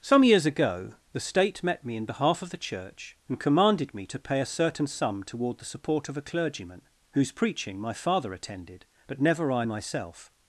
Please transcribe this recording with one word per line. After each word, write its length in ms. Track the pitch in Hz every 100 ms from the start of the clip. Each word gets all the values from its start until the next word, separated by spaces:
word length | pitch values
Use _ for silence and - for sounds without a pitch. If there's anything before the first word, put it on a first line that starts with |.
Some 200 | - 277
years 240 | 254 208 151
ago, 460 | - 127 90 101 - _
the 60 | 123
State 440 | - 190 196 185
met 220 | 180 -
me 100 | 123
in 120 | 113 110
behalf 340 | 110 143 170
of 80 | 180
the 80 | 175
church, 580 | - 98 92 - - _ -
and 100 | 127
commanded 540 | 151 151 208 196 139
me 140 | 101 95
to 100 | 131
pay 220 | - 135
a 80 | 127
certain 400 | - 165 - 143
sum 340 | - 127 101
toward 380 | 95 117 123 117
the 120 | -
support 380 | - - 156 -
of 80 | 143
a 60 |
clergyman 580 | 139 170 160 - 90 90 _ _ _
whose 180 | 139 135
preaching 480 | - 226 - - 95
my 140 | 113
father 400 | 107 170 185 120
attended, 520 | 92 - 95 90 92 - _
but 160 | - 135
never 300 | 151 165 156
I 160 | 123 113
myself. 680 | 107 - 143 87 - - _